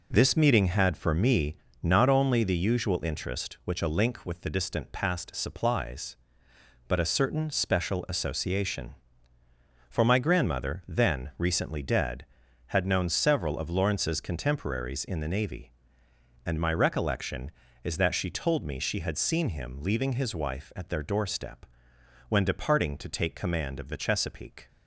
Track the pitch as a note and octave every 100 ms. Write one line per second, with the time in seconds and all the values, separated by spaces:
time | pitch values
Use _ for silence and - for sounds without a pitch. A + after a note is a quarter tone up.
0 | _ F#2+ C3 D#3 D3+ A#2 F#2+ F#2+ F#2+ -
1 | E2 D#2+ A#2 A2 D2+ - _ - - F#2
2 | B2+ C3+ C#3 B2 G2 F2 F#2+ A#2+ - F2+
3 | E2 D#2 - B1 - - - F2+ E2 D#2
4 | A#2 B2 D#2 E2 - F2+ - E2 - -
5 | F#2 F2+ - - - - A#2 A2+ A#1 B1
6 | - - _ _ _ - - _ - F2+
7 | E2 - C3+ D3+ D#3 - - F2+ - F#2
8 | - - D2 C2+ - F#2+ G2 - A#1+ C#2
9 | _ _ _ _ _ _ _ _ _ -
10 | A2+ B2+ C3 F3+ G#2+ C2 C2+ E2 - E2
11 | A2 C2+ C2 - F2 - - D2+ C2 G#2
12 | C2 A#1+ - - _ _ - G2 F#2 F#2+
13 | F2 - D3+ C#3+ E2 D2+ D#2 F2 G2+ G2+
14 | - D#2+ - E2+ D3 D3 D2 B1+ B1 C#2
15 | - E2 D2+ G2 G2+ A#1 - _ _ _
16 | _ _ _ _ - D#2+ E2 E2 D3 C#3
17 | E2 C2+ - C2+ C2+ _ _ _ F2 E2
18 | F2+ - F2+ - E3+ D#3+ D#2+ C#2 - -
19 | E2 D#2 - E3 D#3 D2+ B1 C2+ E2 A2
20 | C3+ B2 C3 E2 C#2+ C2+ - - F2 D#2+
21 | D2 G2+ G2+ - A1 A1+ - - _ _
22 | - - - G2+ F#2+ - - D3+ D#2 C#2+
23 | - - E2+ - F2 E2+ C#2 C2+ C#2 D2
24 | - G#2 - - A1+ - - _